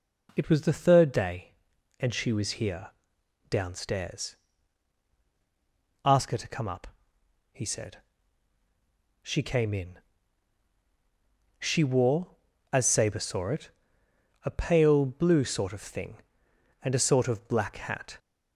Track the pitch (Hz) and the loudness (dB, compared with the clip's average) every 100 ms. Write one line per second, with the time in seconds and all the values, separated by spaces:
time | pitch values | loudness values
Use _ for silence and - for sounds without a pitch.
0 | _ _ _ - 156 156 165 147 - 175 | _ _ _ -8 0 2 2 0 6 8
1 | 160 127 90 90 - _ _ _ _ _ | 6 2 -2 -6 -14 _ _ _ _ _
2 | 127 - 127 107 101 - 110 85 101 _ | -4 -2 -2 -2 -2 -4 -4 -6 -12 _
3 | _ _ _ _ _ 107 90 90 - 101 | _ _ _ _ _ -4 -4 -10 -6 -6
4 | 87 - - _ _ _ _ _ _ _ | -6 -10 -12 _ _ _ _ _ _ _
5 | _ _ _ _ _ _ _ _ _ _ | _ _ _ _ _ _ _ _ _ _
6 | 139 139 - 117 - - 104 90 - _ | 4 4 4 -8 -8 -8 -8 -8 -14 _
7 | _ _ _ _ _ - 110 - 110 - | _ _ _ _ _ -12 -10 -8 -12 -18
8 | _ _ _ _ _ _ _ _ _ _ | _ _ _ _ _ _ _ _ _ _
9 | _ _ - 160 - 127 110 101 87 92 | _ _ -6 -4 -2 -2 -2 -4 -8 -16
10 | _ _ _ _ _ _ _ _ _ _ | _ _ _ _ _ _ _ _ _ _
11 | _ _ _ _ _ _ - - 143 127 | _ _ _ _ _ _ -4 0 2 4
12 | 123 151 180 _ _ _ _ 135 120 - | 2 2 -4 _ _ _ _ -2 0 2
13 | 107 104 - 101 90 147 - _ _ _ | 0 0 -6 -6 -4 -6 -10 _ _ _
14 | _ _ _ _ - - - 170 151 147 | _ _ _ _ -8 -6 2 4 6 6
15 | 139 - 175 165 123 - 95 98 - - | 2 0 4 4 2 -2 -6 -6 -10 -10
16 | 87 113 _ _ _ _ _ _ 135 127 | -10 -14 _ _ _ _ _ _ -4 0
17 | - 135 123 110 _ 117 101 - - - | 2 2 2 -4 _ -2 -2 -8 -10 -10
18 | - - _ _ _ | -10 -20 _ _ _